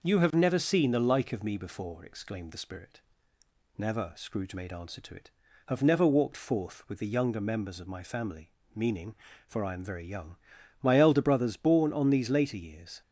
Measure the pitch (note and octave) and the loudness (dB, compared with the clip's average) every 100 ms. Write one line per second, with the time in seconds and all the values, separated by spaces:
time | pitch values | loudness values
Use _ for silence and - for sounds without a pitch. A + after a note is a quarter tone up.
0 | E3+ G3+ E3+ D#3+ F3 F3 - F#3+ C3+ A#2+ | 2 4 4 4 4 2 2 2 2 2
1 | A#2+ C3+ B2 A2 G#2+ G2+ F#2 - F2+ E2 | 4 2 0 -4 -4 -6 -8 -10 -10 -12
2 | - - - F#2+ E2 D#2+ - E2+ - - | -16 -18 -12 -10 -10 -12 -12 -14 -16 -20
3 | _ _ _ _ _ _ _ - G#2+ A2 | _ _ _ _ _ _ _ -6 -4 -2
4 | F2 - - G2+ F#2+ F#2 F2+ F2 F2 - | -6 -10 -8 -6 -6 -8 -10 -10 -12 -14
5 | - - - _ _ _ - B2 C#3 E3 | -16 -18 -20 _ _ _ -8 2 2 6
6 | E3+ C#3 C#3 - - A2 F2+ - - G2+ | 4 4 2 -4 -4 -4 -4 -14 -14 -8
7 | G#2+ B2 B2 A2 G2+ A2 G2 F2+ F2+ F#2 | -2 0 0 -2 -2 -4 -6 -10 -12 -12
8 | F2 A#2+ A2+ D#2+ D#2+ _ _ G#2+ A#2 G2 | -8 -6 -6 -8 -16 _ _ -4 -2 -2
9 | F#2 - - - _ A2+ G2 F#2 F#2 F2+ | -8 -16 -20 -20 _ -6 -4 -6 -8 -10
10 | E2+ G2 D#2+ F2 _ - - _ C3 C3 | -8 -10 -12 -18 _ -20 -20 _ 4 6
11 | D#3 C#3+ C3+ C3+ A#2+ - D#3+ E3 D#3 D3+ | 8 6 4 2 0 0 4 4 4 2
12 | C#3 C#3 A#2 C#3+ C#3+ G2+ E2 D#2 E2+ - | 4 4 2 0 0 -4 -12 -16 -18 -20
13 | _ | _